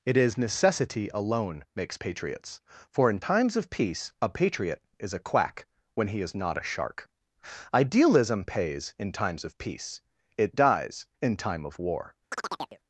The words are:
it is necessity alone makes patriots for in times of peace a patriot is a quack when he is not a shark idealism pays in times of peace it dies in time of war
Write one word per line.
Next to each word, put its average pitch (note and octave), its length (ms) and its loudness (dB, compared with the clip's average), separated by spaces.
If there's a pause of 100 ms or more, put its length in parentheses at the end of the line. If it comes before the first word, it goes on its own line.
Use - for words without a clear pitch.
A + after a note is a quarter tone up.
it B2+ 140 2
is B2 180 4
necessity B2 760 0
alone G#2 500 -2 (120)
makes F2+ 200 -4
patriots - 680 -8 (280)
for B2+ 200 4
in G2 100 0
times G#3+ 400 0
of - 140 -4
peace - 500 -2
a A2+ 80 2
patriot G#2+ 540 -2 (160)
is F#2+ 120 -6
a F#2+ 80 -4
quack - 460 0 (300)
when G#2+ 140 0
he G#2+ 120 -4
is F2 140 -6
not F2+ 200 -2
a C#2+ 80 -4
shark - 460 -6 (640)
idealism C3 720 6
pays D#2 560 -4
in G2+ 120 -4
times F2 320 -4
of E2 140 -12
peace - 440 -10 (360)
it G#2+ 180 2
dies A#2 520 2 (160)
in A2+ 140 2
time E2+ 280 -4
of D2 140 -10
war F2 380 -4 (720)